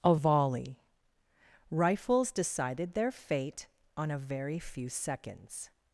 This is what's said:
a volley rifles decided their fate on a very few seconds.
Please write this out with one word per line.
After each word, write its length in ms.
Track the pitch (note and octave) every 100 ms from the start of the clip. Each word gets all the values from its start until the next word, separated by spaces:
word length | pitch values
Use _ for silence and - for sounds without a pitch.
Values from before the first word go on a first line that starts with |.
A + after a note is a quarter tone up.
a 120 | F3
volley 640 | D#3+ D3+ D3+ C#3 B2 B2 C3 _ _ _ _ _ _ _ _ _
rifles 600 | D#3+ E3+ G3+ - B3 B3
decided 640 | - F3 - B2+ C3 F3
their 180 | G#3+ A#3+
fate 560 | - - C#3+ C3+ - - _ _ -
on 120 | D3+
a 80 | C#3+
very 400 | C3+ C3+ C#3 E3
few 300 | - - B2
seconds. 840 | - - C3 - G2 - - - _ _